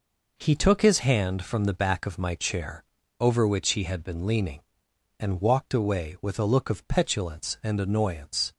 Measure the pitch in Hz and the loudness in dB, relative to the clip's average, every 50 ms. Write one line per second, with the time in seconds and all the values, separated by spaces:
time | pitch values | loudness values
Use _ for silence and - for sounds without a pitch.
0 | _ _ _ _ _ _ _ _ - 156 151 - - 190 202 - - 214 190 - | _ _ _ _ _ _ _ _ 0 0 2 4 6 4 4 6 6 4 4 4
1 | - 135 127 107 95 92 95 95 - - - 110 101 101 95 - 98 95 95 - | 2 2 2 2 2 0 -2 -4 -4 -4 -2 0 0 0 0 0 0 0 0 -2
2 | - 104 90 - 92 90 87 - - - - 90 80 80 82 - _ _ _ _ | -4 -8 -6 -4 -4 -4 -4 -4 -4 -4 -4 -4 -6 -6 -12 -14 _ _ _ _
3 | _ _ _ _ 120 123 117 120 113 104 101 95 - - - 107 92 82 95 85 | _ _ _ _ 0 2 4 4 2 2 2 0 0 -2 -2 -2 -2 -4 -4 -6
4 | 80 92 85 82 87 104 113 110 98 82 71 73 _ _ _ _ _ _ _ _ | -6 -6 -6 -4 -2 0 0 0 0 -2 -6 -10 _ _ _ _ _ _ _ _
5 | _ _ _ _ 110 101 95 87 92 110 123 135 - _ - 120 104 101 101 92 | _ _ _ _ -4 -4 -2 2 2 2 2 2 0 _ 0 0 2 2 0 -2
6 | 80 78 85 - - 101 95 - 107 101 117 - - - 110 - _ _ - 180 | -2 -6 -10 -8 -6 -6 -2 -2 0 2 2 2 2 0 -4 -4 _ _ 0 0
7 | 175 - - - 92 82 80 78 - - - - - 110 104 101 98 98 104 107 | 0 0 -2 -4 -4 -6 -8 -10 -10 -10 -10 -6 -4 -4 -2 -2 -2 0 0 0
8 | 107 98 85 78 73 - - - - - _ | 0 0 -2 -8 -12 -8 -6 -6 -6 -4 _